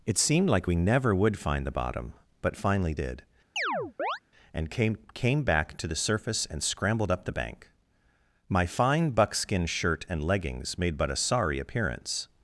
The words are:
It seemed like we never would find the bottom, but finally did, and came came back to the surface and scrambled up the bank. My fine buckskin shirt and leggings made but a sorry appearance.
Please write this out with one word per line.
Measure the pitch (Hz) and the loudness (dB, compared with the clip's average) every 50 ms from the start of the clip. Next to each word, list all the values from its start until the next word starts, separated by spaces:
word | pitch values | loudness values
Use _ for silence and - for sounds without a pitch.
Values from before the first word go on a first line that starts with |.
| _ | _
It | - 98 | -2 0
seemed | - - - 151 170 196 180 | 0 2 4 4 4 4 4
like | 117 92 87 | 2 2 2
we | - 87 | 2 2
never | 85 87 98 120 135 131 120 | 4 4 4 4 4 4 4
would | 98 92 104 113 101 - | 4 4 4 2 2 0
find | - 78 73 71 69 | -2 -2 -2 0 -2
the | 67 | -4
bottom, | - 65 62 62 - 64 60 64 - _ _ _ _ _ | -4 -4 -4 -4 -4 -6 -8 -10 -14 _ _ _ _ _
but | - 90 - | -4 -4 -4
finally | - - 101 98 98 92 82 | 0 0 0 2 2 2 0
did, | 76 69 73 64 62 - - _ _ _ _ _ _ - - - 932 622 427 294 - - 330 440 - - _ _ _ - - - - | -2 -2 -4 -6 -6 -10 -14 _ _ _ _ _ _ -6 -4 -4 -4 -4 -6 -8 -6 -4 -4 -4 -4 -6 _ _ _ -20 -20 -10 -6
and | - 80 78 | -6 -6 -4
came | - - 113 110 107 - - - - | -2 0 0 0 0 -4 -8 -18 -10
came | - - 120 135 151 | -2 0 2 2 2
back | 139 104 82 78 76 - - - | 2 2 2 2 2 -2 -6 -8
to | - | -6
the | 82 92 | -4 -4
surface | - - - 107 107 - 123 110 - - | -2 0 0 0 0 -2 -4 -4 -4 -4
and | - 82 73 | -6 -6 -4
scrambled | - - - - 107 98 113 113 107 92 | -4 -4 -4 0 0 0 2 0 2 0
up | - - - | 0 -2 -2
the | - | -6
bank. | - - 60 55 - - - _ _ _ _ _ _ _ _ _ _ _ _ _ _ _ _ _ | -6 -6 -6 -6 -10 -16 -20 _ _ _ _ _ _ _ _ _ _ _ _ _ _ _ _ _
My | 98 90 90 | 2 2 2
fine | 90 - - 120 131 143 160 170 156 | 2 2 2 2 4 4 2 2 2
buckskin | 117 110 104 - - - - - 107 90 85 | 4 4 4 4 2 -6 -2 0 0 2 2
shirt | 82 - - - 87 80 - - - | 0 0 0 0 0 0 0 -4 -6
and | 90 76 | -4 -2
leggings | 73 82 98 101 82 69 64 62 71 - - | 0 0 0 0 0 -4 -6 -6 -8 -8 -4
made | - 90 87 80 - | 0 0 0 2 0
but | 78 69 | 0 0
a | 67 | 0
sorry | - - - 123 123 104 78 71 67 | -2 0 0 0 0 2 0 0 -2
appearance. | 67 - - 120 107 71 57 - - - - - - _ _ _ | -4 -4 -4 -2 -2 -2 -4 -6 -8 -8 -8 -8 -8 _ _ _